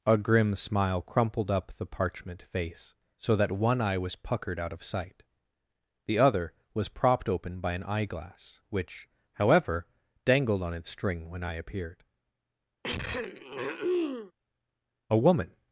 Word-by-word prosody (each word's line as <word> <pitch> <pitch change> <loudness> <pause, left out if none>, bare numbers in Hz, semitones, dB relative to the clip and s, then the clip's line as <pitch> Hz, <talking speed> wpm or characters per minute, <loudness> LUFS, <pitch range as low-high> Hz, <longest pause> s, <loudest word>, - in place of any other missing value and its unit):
A 110 +1 +7
grim 105 -1 +4
smile 95 -1 +1
crumpled 110 +2 0
up 95 -3 -1
the - - -7
parchment 90 +1 -5
face, 85 -2 -7 0.2
so 110 - +2
that 105 -2 +2
one 115 +6 +2
eye 100 -4 +1
was 90 0 -4
puckered 90 -1 -4
out 85 0 -4
of - - -14
sight; - - -6 0.8
the - - +1
other 85 -2 +5 0.2
was 105 -3 -2
propped 125 -1 +3
open 90 0 -3
by 90 -1 -2
an 90 +2 -5
eyeglass, 105 +1 -6
which, - - -5 0.3
however, 85 +1 +4 0.4
dangled 125 -7 +4
on 85 -1 -4
its 85 0 -8
string 85 -6 -4
when 90 +1 -8
I 85 - -4
appeared. 85 +1 -8 3.1
"A 110 - +7
woman 170 +7 +5
95 Hz, 135 wpm, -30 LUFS, 90-110 Hz, 3.1 s, A